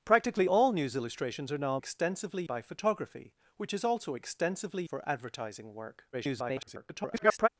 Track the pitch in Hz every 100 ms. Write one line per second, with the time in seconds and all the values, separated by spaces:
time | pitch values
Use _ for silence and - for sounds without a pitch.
0 | - 226 240 208 185 196 262 190 139 127
1 | 117 - 131 113 135 143 139 135 - -
2 | 170 190 190 190 175 120 - - 214 208
3 | 147 - - _ _ _ 208 202 233 233
4 | - 123 - - 170 190 196 190 170 135
5 | - 139 120 - 110 101 110 104 110 -
6 | _ 127 139 117 120 131 - - - 160
7 | 202 226 214 - 220